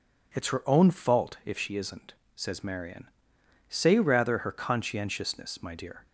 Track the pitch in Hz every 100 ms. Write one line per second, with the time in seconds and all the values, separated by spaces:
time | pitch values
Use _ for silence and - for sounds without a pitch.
0 | _ _ _ - - 131 - 143 185 -
1 | - 123 - - - 101 - 101 95 92
2 | - _ _ - - 87 101 92 87 92
3 | - _ _ _ _ _ _ - 160 220
4 | 170 123 120 113 104 - - 120 - 107
5 | 104 - - - - - 90 82 87 -
6 | _